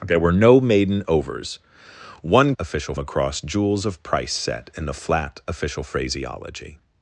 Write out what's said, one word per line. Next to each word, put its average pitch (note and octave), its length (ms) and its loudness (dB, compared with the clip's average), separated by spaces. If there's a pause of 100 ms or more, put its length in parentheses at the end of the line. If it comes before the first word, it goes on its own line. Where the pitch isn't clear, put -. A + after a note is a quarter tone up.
There F2 160 2
were E2+ 120 4
no A2+ 280 8
maiden G2+ 480 2
overs. C2+ 520 -2 (600)
One C3 360 4
official - 400 -6
across C#2 420 -4
jewels G2+ 440 -2
of G2 180 -6
price C2 300 -4
set - 420 -8
in D#2+ 100 -6
the C#2+ 80 -6
flat D#2 540 -4
official D2+ 360 -6
phraseology. C2+ 960 -8 (220)